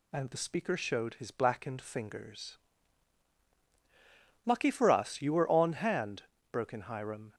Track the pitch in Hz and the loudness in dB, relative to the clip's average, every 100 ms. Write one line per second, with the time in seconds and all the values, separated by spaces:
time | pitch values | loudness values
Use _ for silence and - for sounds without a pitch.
0 | _ 151 131 - - 175 - 180 - 123 | _ -6 -6 -6 -4 -4 -2 -2 0 -2
1 | 113 - 110 - 123 123 143 131 - 131 | -2 -8 -14 2 2 2 -6 -10 -8 -8
2 | 107 107 110 104 - - _ _ _ _ | -8 -10 -12 -14 -16 -16 _ _ _ _
3 | _ _ _ _ _ _ _ _ _ _ | _ _ _ _ _ _ _ _ _ _
4 | _ - _ _ 233 240 294 - 214 101 | _ -20 _ _ 0 2 2 6 6 6
5 | - - 139 160 165 160 170 147 220 170 | 2 -4 0 2 4 4 4 0 -2 0
6 | 107 101 _ _ _ 123 110 113 107 110 | -2 -8 _ _ _ -4 -4 -8 -8 -8
7 | 107 107 107 | -6 -8 -12